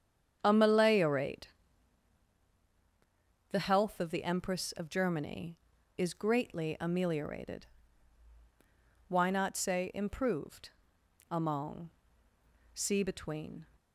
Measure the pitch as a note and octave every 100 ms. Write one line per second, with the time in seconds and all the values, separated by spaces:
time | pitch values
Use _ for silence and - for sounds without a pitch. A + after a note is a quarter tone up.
0 | _ _ _ _ G#3 G#3+ A3 A3 A3 G#3+
1 | D#3+ C#3 C#3 - - _ _ _ _ _
2 | _ _ _ _ _ _ _ _ _ _
3 | _ _ _ _ _ G3 F#3 G3 G#3+ -
4 | E3+ E3+ - F3 - F3+ - - D#3+ F#3
5 | F#3 E3 - - E3+ E3 _ _ _ -
6 | F3+ - G#3 A#3+ - E3 D3+ - E3+ F3+
7 | F3+ D#3 D3 - - - - - _ _
8 | _ _ - - - _ _ _ _ _
9 | _ F3+ F3+ G3 G3 - - F3+ F3+ -
10 | G3+ - C4 D#3+ - - - _ _ _
11 | _ _ - E3+ D#3+ C#3+ D3+ - E3+ _
12 | _ _ _ _ _ _ _ - - G3+
13 | F#3+ - - D3+ D#3 E3 D#3+ _ _